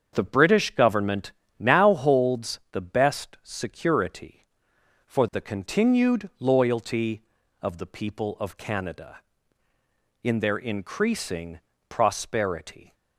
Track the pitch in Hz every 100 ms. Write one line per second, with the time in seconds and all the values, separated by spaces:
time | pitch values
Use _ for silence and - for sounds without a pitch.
0 | _ - 95 131 165 214 - - 117 104
1 | 101 101 - _ _ _ 107 160 208 170
2 | 139 135 127 123 117 - _ 98 87 123
3 | 143 - - - - - 117 - 170 143
4 | 90 - 78 _ _ _ _ _ _ _
5 | _ - 117 101 - 101 95 - 240 247
6 | 247 247 196 _ 127 131 123 120 - 117
7 | 113 107 _ _ _ _ 98 87 92 -
8 | 107 104 107 - 98 - - 104 92 76
9 | 71 - _ _ _ _ _ _ _ _
10 | _ _ 120 113 104 104 123 101 92 -
11 | 214 220 - 85 85 85 _ _ _ -
12 | 107 - - 117 101 87 - - - _
13 | _